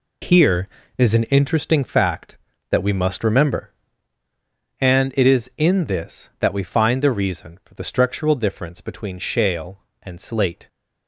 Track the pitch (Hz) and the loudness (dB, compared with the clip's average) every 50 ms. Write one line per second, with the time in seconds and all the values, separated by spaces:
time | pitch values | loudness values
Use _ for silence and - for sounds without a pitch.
0 | _ _ _ _ - - 175 180 151 104 90 87 92 - - - _ _ _ - | _ _ _ _ 0 2 4 4 6 4 2 0 -4 -6 -12 -20 _ _ _ 0
1 | 127 110 98 117 113 - 139 139 143 - - 156 - - 165 147 131 - - 127 | 2 2 2 0 0 2 2 2 2 2 -2 -4 0 0 -2 -2 -2 0 0 0
2 | 98 90 82 - - - - _ _ _ _ _ _ _ - 95 92 101 98 95 | 2 2 -2 -6 -14 -20 -20 _ _ _ _ _ _ _ -2 0 2 0 0 0
3 | - 110 - - - 110 107 127 151 147 117 - - _ _ _ _ _ _ _ | 0 -2 -2 -2 -2 2 2 2 2 2 0 -4 -6 _ _ _ _ _ _ _
4 | _ _ _ _ _ _ _ _ _ _ _ _ _ _ _ _ 135 131 131 135 | _ _ _ _ _ _ _ _ _ _ _ _ _ _ _ _ 0 2 2 2
5 | 135 135 - 139 127 131 135 123 - - _ - 151 170 190 196 156 104 98 85 | 0 0 0 2 4 4 4 2 0 -6 _ 0 0 2 2 0 0 -2 -2 -4
6 | - - - - - - _ _ - 98 98 101 92 - - 113 110 113 127 131 | -4 -8 -14 -20 -20 -20 _ _ -2 -2 0 -2 -6 -2 0 2 2 2 2 2
7 | 131 143 117 101 98 95 90 - - 85 85 - _ _ - - 92 - - - | 0 0 0 0 -2 -2 -4 -6 -12 -18 -20 -20 _ _ -12 -10 -10 -4 2 2
8 | 127 123 - - 156 151 151 127 110 98 - - 92 82 87 - - - 98 - | 0 0 0 -4 -2 -2 0 0 0 -4 -4 -4 -12 -10 -10 -12 -12 -12 -10 -8
9 | - 98 92 92 - - - 120 110 98 87 82 80 90 98 _ _ _ _ _ | -8 -8 -8 -8 -8 -4 -2 0 0 0 -2 -4 -8 -10 -14 _ _ _ _ _
10 | _ 92 87 85 - - 113 110 101 87 85 _ - _ _ _ _ _ _ _ | _ -14 -12 -12 -10 -6 -2 -2 -2 -2 -2 _ -20 _ _ _ _ _ _ _
11 | _ | _